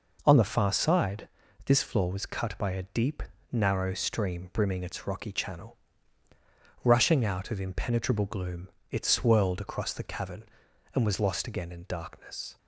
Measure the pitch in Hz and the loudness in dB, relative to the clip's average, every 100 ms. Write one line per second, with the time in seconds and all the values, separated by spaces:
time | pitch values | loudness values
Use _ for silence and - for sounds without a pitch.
0 | _ _ - 147 104 - 101 - - 175 | _ _ 6 8 6 2 2 2 2 2
1 | 98 104 - _ _ _ - 139 - 107 | 2 -4 -10 _ _ _ 2 2 2 0
2 | 90 95 - - 110 - 101 92 92 - | 0 -2 -6 -6 -6 -2 -4 -2 -4 0
3 | 127 - - - _ 117 101 95 92 92 | 0 -2 -10 -10 _ 0 2 2 -2 -2
4 | - - 98 87 90 - 98 92 90 - | -4 -2 -2 -4 -6 0 0 0 -6 -8
5 | - 92 110 - - 87 110 - _ _ | -8 -6 -6 -6 -6 -10 -14 -18 _ _
6 | _ _ _ _ _ _ - - 120 120 | _ _ _ _ _ _ -20 -2 4 4
7 | - 151 110 92 - 95 95 - - 117 | 4 4 2 -2 -4 -4 -2 -2 0 0
8 | - 107 101 95 90 87 95 _ _ 120 | 0 0 0 -2 -4 -6 -10 _ _ -6
9 | - - 120 110 95 90 95 - 95 - | -2 0 4 4 4 0 -4 -6 -6 -6
10 | - - 90 98 - _ _ _ _ - | -8 -6 -6 -8 -14 _ _ _ _ 0
11 | 110 95 101 - - 104 85 87 87 87 | 2 2 0 0 -6 -6 -6 -10 -8 -8
12 | 82 - - - - - | -8 -14 -16 -12 -14 -16